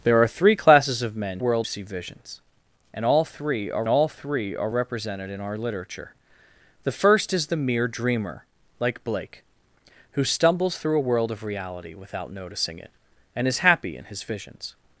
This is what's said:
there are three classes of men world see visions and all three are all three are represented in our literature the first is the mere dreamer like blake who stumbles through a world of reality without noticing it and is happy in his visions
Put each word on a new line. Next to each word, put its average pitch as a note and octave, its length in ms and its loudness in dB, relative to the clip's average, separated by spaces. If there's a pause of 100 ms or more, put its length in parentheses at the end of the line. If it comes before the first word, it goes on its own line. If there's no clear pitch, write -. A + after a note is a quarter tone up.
there A#2 180 6
are A#2 60 6
three G#3 280 4
classes C#3 460 6
of A2 140 -4
men G2 260 -6
world A#2 280 0
see G#2 200 -8
visions - 560 -12 (540)
and A2 120 -6
all D3 180 4
three C3 480 -4
are A2 160 -2
all C#3+ 180 4
three C3 500 -4
are G#2+ 140 -2
represented G#2+ 580 -4
in G2 120 -8
our G#2 180 -6
literature G2 540 -6 (720)
the C3 80 0
first G3+ 420 2
is D#3+ 120 -2
the E3 100 -2
mere B2 300 0
dreamer A#2 580 -2 (360)
like A#2+ 240 -2
blake G2 400 -6 (680)
who C#3 120 0
stumbles F3 520 2
through D#3 200 0
a C#3+ 60 2
world A#2 280 2
of G#2+ 120 -6
reality F#2 520 -8
without F#2 380 -8
noticing F2 460 -6
it E2+ 120 -16 (440)
and B2 120 0
is B2+ 120 0
happy D#3+ 380 2
in B1+ 80 -14
his - 180 -12
visions - 500 -10 (280)